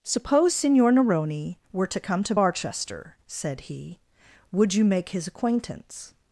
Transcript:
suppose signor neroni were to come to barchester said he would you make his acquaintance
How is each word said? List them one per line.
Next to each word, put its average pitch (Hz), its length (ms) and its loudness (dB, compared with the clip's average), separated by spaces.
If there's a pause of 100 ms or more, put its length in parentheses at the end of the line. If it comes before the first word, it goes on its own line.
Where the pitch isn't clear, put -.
suppose 311 500 2
signor 262 380 4
neroni 165 640 2 (140)
were 185 160 -2
to - 120 -6
come 185 240 -2
to 208 120 -2
barchester 175 840 -2 (100)
said - 360 -10
he 147 380 -14 (520)
would 190 220 2
you 214 100 4
make 185 260 2
his 170 180 -6
acquaintance - 880 -6 (180)